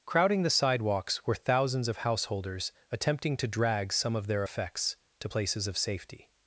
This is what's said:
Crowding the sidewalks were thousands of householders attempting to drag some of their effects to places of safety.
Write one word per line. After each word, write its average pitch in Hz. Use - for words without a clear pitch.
Crowding 190
the 165
sidewalks 113
were 113
thousands 127
of 113
householders 98
attempting 147
to 123
drag 107
some 117
of 104
their 104
effects -
to -
places 107
of 95
safety. -